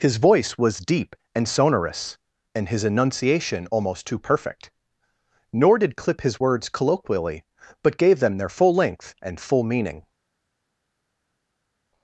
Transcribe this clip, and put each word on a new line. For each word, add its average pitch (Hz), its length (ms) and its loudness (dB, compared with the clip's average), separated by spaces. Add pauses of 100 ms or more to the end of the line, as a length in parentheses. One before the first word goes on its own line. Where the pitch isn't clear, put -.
His 127 160 2
voice 156 400 4
was 117 220 2
deep 123 360 -2 (200)
and 117 120 0
sonorous 113 680 0 (380)
and 104 120 -2
his 107 160 -2
enunciation 123 880 -2
almost 101 360 -4
too 113 120 -6
perfect; - 520 -6 (840)
nor 170 260 4
did 185 200 -2
clip - 240 -4
his 123 180 -2
words 127 320 -2
colloquially, 95 760 -4 (380)
but 147 160 2
gave 175 220 4
them 101 180 2
their 95 120 -4
full 180 280 2
length 151 480 -2
and 90 160 -10
full 131 240 0
meaning. 113 420 -4 (2000)